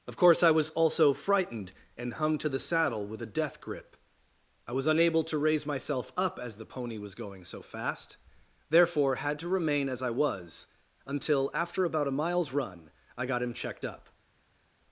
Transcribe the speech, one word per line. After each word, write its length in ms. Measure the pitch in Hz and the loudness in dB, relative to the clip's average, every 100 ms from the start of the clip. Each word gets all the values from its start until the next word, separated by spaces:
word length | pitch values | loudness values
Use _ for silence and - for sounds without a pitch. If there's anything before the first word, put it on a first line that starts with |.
| - | -14
Of 80 | |
course 260 | - 180 160 | 4 6 8
I 100 | 170 | 6
was 200 | 160 151 | 6 2
also 420 | - 165 - 151 | 2 2 6 4
frightened 600 | 131 - 196 180 117 92 - - - | 4 2 2 2 -6 -8 -14 -18 -8
and 180 | 123 | -8
hung 220 | 117 156 151 | -2 0 0
to 100 | 151 | 0
the 100 | 135 | 0
saddle 460 | - 165 156 110 | 0 0 0 -2
with 160 | 101 107 | -6 -8
a 120 | 110 | -4
death 280 | 151 151 - | -2 -4 -6
grip. 360 | - 95 - - _ _ _ _ _ _ - | -10 -10 -12 -20 _ _ _ _ _ _ -6
I 40 | |
was 160 | 127 135 | -2 2
unable 360 | 156 170 160 | 4 4 2
to 140 | - 151 | 0 0
raise 280 | 156 156 | 2 0
myself 460 | 147 139 - 131 - - | -2 -2 -2 -2 -4 -2
up 220 | 185 - | -2 -2
as 180 | 123 101 | -10 -8
the 80 | |
pony 320 | 113 131 120 110 | -10 -8 -6 -6
was 180 | 101 | -8
going 280 | - 107 95 | -8 -10 -8
so 180 | 90 98 | -10 -10
fast, 560 | - 110 123 - - - - - _ _ _ | -10 -6 -6 -6 -10 -12 -20 -20 _ _ _
therefore 460 | 165 170 151 139 | 4 6 4 2
had 220 | 123 147 151 | 0 -4 -4
to 80 | 170 | -2
remain 420 | 185 156 147 139 | 0 0 0 -2
as 120 | 127 | -2
I 80 | 127 | -2
was, 580 | 117 147 98 87 - - _ _ _ | 0 0 0 -8 -10 -10 _ _ _
until 460 | - 143 - 139 135 | -6 -4 0 0 0
after 300 | 151 165 - | -2 -4 -2
about 240 | 175 151 143 | 0 0 0
a 100 | 135 | 0
mile's 360 | 165 175 175 | 0 0 0
run 360 | 139 113 87 78 _ _ - | -2 -4 -8 -20 _ _ -8
I 80 | |
got 180 | 127 123 | -4 -2
him 100 | 120 | -2
checked 320 | 113 120 - | -4 -6 -6
up. 260 | 120 - - _ _ _ _ _ _ _ _ | -8 -8 -20 _ _ _ _ _ _ _ _